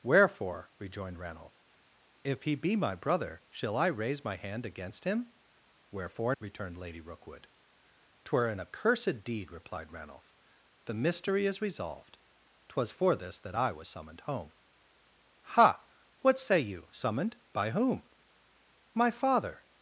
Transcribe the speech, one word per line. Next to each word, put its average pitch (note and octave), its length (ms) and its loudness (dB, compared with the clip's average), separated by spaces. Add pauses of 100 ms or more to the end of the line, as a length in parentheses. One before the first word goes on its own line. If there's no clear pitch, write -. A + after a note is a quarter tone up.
"Wherefore?" A2 760 2
rejoined F#2 400 -8
Ranulph; E2 420 -12 (600)
"if C#3 200 -4
he D3+ 120 2
be E3 200 0
my C3 200 0
brother, F#2+ 560 -2
shall G#2+ 260 -2
I D3 80 2
raise C#3 380 -2
my G2+ 120 -4
hand G2+ 300 -8
against F#2 380 -10
him?" A3+ 280 -2 (600)
"Wherefore?" G2+ 480 -4
returned F#2+ 380 -10
Lady E2+ 240 -12
Rookwood. D#2+ 480 -16 (720)
"'Twere A#2+ 240 2
an G#2 140 -4
accursed F3+ 600 0
deed," G#2 280 -6
replied D#2+ 400 -10
Ranulph. D2 420 -16 (520)
"The A#2 80 -6
mystery F3 520 0
is G3 160 -2
resolved. E2+ 560 -6 (520)
'Twas B2 220 0
for F3+ 240 4
this F2+ 240 -10
that F#2+ 160 -10
I A#2+ 160 2
was D#2 180 -10
summoned D#2+ 320 -12
home." G2 320 -6 (1000)
"Ha! G#3+ 280 8 (380)
what C4 180 6
say - 220 4
you? G2 300 -6
summoned! B2 440 0 (160)
by G#2+ 200 0
whom?" G3+ 320 0 (880)
"My A#3 180 4
father!" A3+ 540 0 (160)